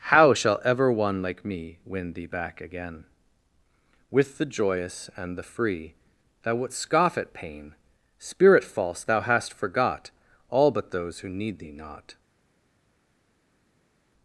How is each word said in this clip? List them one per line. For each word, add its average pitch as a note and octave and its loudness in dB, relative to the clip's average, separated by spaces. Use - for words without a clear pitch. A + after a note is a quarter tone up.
How D3+ 8
shall G#2+ 2
ever B2+ 2
one G2+ 0
like F#2 -6
me E2+ -8
Win F2+ -8
thee F2 -10
back E2+ -10
again? E2+ -12
With C3+ 0
the D#3 -4
joyous F#2+ -4
and F2+ -8
the F2 -12
free F2 -6
Thou A#2 0
wouldst B2+ -6
scoff E3 2
at - -6
pain. D2+ -14
Spirit - 6
false! F2 -6
thou A2 2
hast A#2 0
forgot G2+ -2
All C#3 4
but G2+ -6
those F2 -6
who G2 -10
need F#2+ -6
thee D#2 -16
not. D2 -18